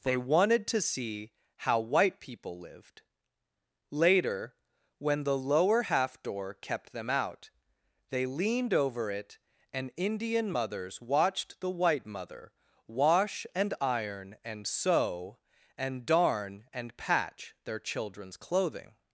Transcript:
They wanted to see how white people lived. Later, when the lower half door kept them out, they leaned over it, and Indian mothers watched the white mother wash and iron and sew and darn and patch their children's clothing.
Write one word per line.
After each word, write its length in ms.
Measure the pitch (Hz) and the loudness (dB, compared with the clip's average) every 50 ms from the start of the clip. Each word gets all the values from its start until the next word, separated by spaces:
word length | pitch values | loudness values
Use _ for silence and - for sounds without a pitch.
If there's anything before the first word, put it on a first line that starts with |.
| - | 0
They 140 | 135 127 | 0 0
wanted 500 | 127 127 127 147 170 196 214 233 233 202 | 0 2 4 6 6 6 6 4 2 2
to 140 | - - 220 | 0 -2 0
see 520 | - - - 139 123 113 104 104 107 110 _ _ _ _ _ | 0 0 -2 -4 -4 -4 -4 -6 -8 -12 _ _ _ _ _
how 220 | - - 131 120 117 | -4 0 2 2 2
white 400 | 113 113 127 160 202 190 190 _ | 2 2 4 4 4 4 0 _
people 400 | - - 120 - _ 95 87 90 | -16 -16 -16 -10 _ -10 -10 -8
lived. 440 | 87 80 73 - - - _ - _ _ _ _ _ _ _ _ _ _ _ _ _ _ _ _ _ _ | -12 -14 -14 -16 -20 -20 _ -20 _ _ _ _ _ _ _ _ _ _ _ _ _ _ _ _ _ _
Later, 640 | 147 147 160 180 190 190 147 120 101 95 107 127 _ _ _ _ _ _ _ _ _ | 0 4 6 6 6 6 4 0 -2 -4 -6 -10 _ _ _ _ _ _ _ _ _
when 260 | _ 143 147 147 147 143 | _ -2 0 0 0 2
the 140 | 143 139 | 0 0
lower 460 | 135 131 135 143 156 180 196 220 233 220 | 0 2 2 4 4 4 4 4 2 2
half 380 | 175 175 135 131 131 - _ - | 2 2 2 2 0 -4 _ -8
door 300 | 120 101 98 98 95 101 | -6 -6 -4 -6 -8 -10
kept 380 | _ - - 123 107 _ - | _ -6 -6 -6 -6 _ -10
them 180 | - 117 110 120 | -10 -8 -4 -2
out, 400 | 135 139 117 92 - _ - - _ _ _ _ _ _ _ _ _ _ _ _ | -2 -2 -2 -4 -6 _ -18 -20 _ _ _ _ _ _ _ _ _ _ _ _
they 160 | 131 127 127 | -2 -2 -2
leaned 480 | 127 131 151 196 214 233 247 254 233 196 | -2 -2 0 0 0 0 0 0 2 2
over 360 | 156 143 135 117 120 113 104 | 2 2 2 0 -2 -4 -2
it, 260 | 101 101 104 _ - _ _ _ _ _ _ _ | -4 -6 -8 _ -18 _ _ _ _ _ _ _
and 200 | - 135 131 127 _ | -8 -8 -8 -8 _
Indian 560 | - 180 208 220 202 226 226 226 226 226 208 | -4 -2 -2 -2 -4 -4 -2 -2 -2 0 0
mothers 500 | 165 123 113 101 104 98 92 92 - - | 0 -2 -2 -2 -4 -6 -8 -8 -10 -14
watched 580 | 120 117 135 147 165 190 190 - - - - _ | -4 2 4 4 4 4 2 -2 -8 -8 -10 _
the 100 | - 185 | -6 -6
white 360 | 185 170 175 170 156 135 - | -2 2 2 2 2 0 -4
mother 480 | 107 104 95 90 - - 58 - - _ _ _ _ _ _ _ | -8 -8 -8 -8 -8 -12 -14 -14 -18 _ _ _ _ _ _ _
wash 580 | - 113 120 139 156 170 185 208 208 - - - - _ | -8 0 2 4 6 6 4 2 0 -4 -10 -12 -6 _
and 200 | 180 202 202 - - | -2 0 0 0 -2
iron 560 | 139 131 123 117 107 104 101 98 95 95 - _ _ | 0 0 0 0 -2 -4 -6 -8 -10 -14 -16 _ _
and 220 | 120 110 107 104 | -10 -8 -6 -6
sew 720 | - - - - 180 175 151 120 104 87 87 90 95 117 _ _ _ _ _ _ _ _ | -6 -6 -2 2 2 4 4 2 2 -2 -6 -8 -10 -12 _ _ _ _ _ _ _ _
and 280 | - 131 135 131 127 120 | -6 -6 -4 -4 -6 0
darn 600 | 113 160 170 180 156 120 104 104 98 98 101 117 _ - | 2 4 4 6 4 2 0 -4 -6 -10 -14 -16 _ -10
and 240 | 127 120 117 _ | -8 -8 -8 _
patch 580 | - - - 175 135 92 80 _ - - - - _ _ | -10 -2 0 0 0 0 -2 _ -14 -18 -18 -18 _ _
their 160 | 127 110 107 | -6 -6 -6
children's 560 | _ - - 131 113 104 95 104 98 95 90 | _ -6 -6 -4 -6 -6 -8 -12 -12 -12 -14
clothing. 600 | - - - 170 190 190 160 110 - - - _ _ _ _ | -16 -6 -2 0 0 0 0 -4 -6 -14 -14 _ _ _ _